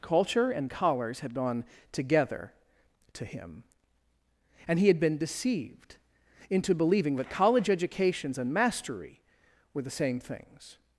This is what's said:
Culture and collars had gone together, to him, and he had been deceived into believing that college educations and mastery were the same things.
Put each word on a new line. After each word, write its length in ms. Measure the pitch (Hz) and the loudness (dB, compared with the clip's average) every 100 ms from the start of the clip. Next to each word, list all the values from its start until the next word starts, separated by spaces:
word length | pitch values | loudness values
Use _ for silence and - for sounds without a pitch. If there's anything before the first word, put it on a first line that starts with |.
Culture 480 | - 165 196 240 254 | 2 2 2 0 0
and 200 | 185 135 | -2 -6
collars 500 | - 180 131 113 127 | 0 0 0 -4 -6
had 140 | 139 | -8
gone 300 | 127 127 117 117 - _ | -4 -2 -4 -8 -18 _
together, 640 | - 131 156 135 - 98 _ _ _ _ _ _ | -8 2 2 2 -4 -10 _ _ _ _ _ _
to 140 | - 113 | -12 -10
him, 380 | 127 87 80 - _ _ _ _ _ _ _ _ _ - | -10 -12 -16 -20 _ _ _ _ _ _ _ _ _ -2
and 100 | 170 | 4
he 80 | 202 | 4
had 140 | 165 | 6
been 180 | 160 151 | 2 0
deceived 800 | 156 - 254 214 107 - _ - _ _ _ _ - | -4 -4 -2 -2 -6 -14 _ -20 _ _ _ _ -2
into 280 | 185 190 170 | -2 2 2
believing 400 | 165 208 151 131 | 4 4 2 -2
that 120 | 131 | -4
college 400 | - 202 247 208 | 2 4 6 4
educations 720 | 185 175 - 185 175 139 131 | 0 0 0 0 0 -6 -4
and 160 | 123 | -2
mastery 680 | 170 240 - - 107 80 - _ _ _ _ _ | 2 0 -2 -8 -10 -10 -16 _ _ _ _ _
were 80 | 147 | -8
the 80 | 120 | -8
same 300 | - 139 123 | -2 -2 -2
things. 580 | - 120 - - - - _ | -6 -12 -12 -20 -20 -20 _